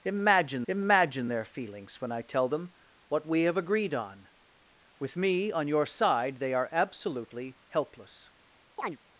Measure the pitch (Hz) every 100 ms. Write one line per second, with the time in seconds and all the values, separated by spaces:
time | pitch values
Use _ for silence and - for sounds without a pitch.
0 | 190 202 208 190 147 131 120 190 196 196
1 | 170 135 120 120 110 - 113 101 101 -
2 | 120 117 113 135 127 151 180 - - _
3 | _ 151 156 160 165 175 175 214 202 139
4 | 101 98 98 _ _ _ _ _ _ _
5 | 135 175 190 180 208 165 147 151 143 -
6 | 208 123 131 131 131 127 127 165 185 -
7 | 208 127 113 120 131 - _ 160 135 -
8 | 98 - - _ _ _ _ - 254 143
9 | _